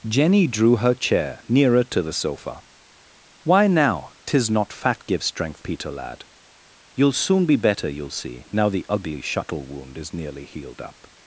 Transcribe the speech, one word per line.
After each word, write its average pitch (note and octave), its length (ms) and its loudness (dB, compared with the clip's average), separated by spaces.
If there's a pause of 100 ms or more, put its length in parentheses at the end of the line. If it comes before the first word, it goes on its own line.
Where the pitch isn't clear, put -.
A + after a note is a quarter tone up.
Jenny D#3+ 400 4
drew A#2 300 4
her B2 180 4
chair D#2+ 520 -2
nearer B2 360 4
to - 180 0
the D#2+ 120 -4
sofa." - 500 -6 (800)
Why F#3+ 240 4
now, C#3+ 460 0 (120)
'tis B2 240 0
not G#2+ 240 0
fat - 320 -2
gives F2+ 200 -2
strength, - 400 -6
Peter D#2 280 -8
lad. B1+ 340 -12 (720)
You'll C#3 180 2
soon F#3+ 340 2
be D3+ 100 4
better, G2+ 320 0
you'll C#2+ 220 -6
see, B1 420 -12
now G#2+ 160 2
the G2 200 -2
ugly F2 340 -4
shuttle - 440 -6
wound C2+ 320 -12
is D#2 160 -10
nearly C#2+ 300 -8
healed C#2 360 -14
up." - 280 -16 (180)